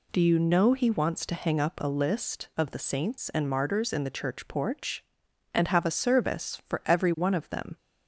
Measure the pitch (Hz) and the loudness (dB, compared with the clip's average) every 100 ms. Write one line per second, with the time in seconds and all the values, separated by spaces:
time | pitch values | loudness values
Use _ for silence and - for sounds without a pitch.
0 | _ - 170 165 165 175 214 262 233 196 | _ 2 4 4 4 4 4 4 2 2
1 | 156 175 - 170 175 156 151 - 143 143 | 0 -2 -6 -4 0 2 0 -2 -2 0
2 | 143 226 - - - - 160 - - 135 | 2 0 -4 -10 -8 -4 -4 -4 -4 -2
3 | 175 262 - 156 143 135 143 208 233 - | -2 -4 -4 -2 0 0 0 -2 -2 -2
4 | 139 - 135 - - 147 151 302 - - | -4 -4 -6 -8 -8 -4 -4 -4 -8 -10
5 | _ _ _ _ _ - 170 180 165 - | _ _ _ _ _ -2 2 2 2 -2
6 | 240 254 175 - - - _ - - 175 | 2 2 2 -4 -6 -12 _ -6 2 2
7 | 180 160 185 185 - - - - _ _ | 2 0 0 -2 -4 -8 -8 -14 _ _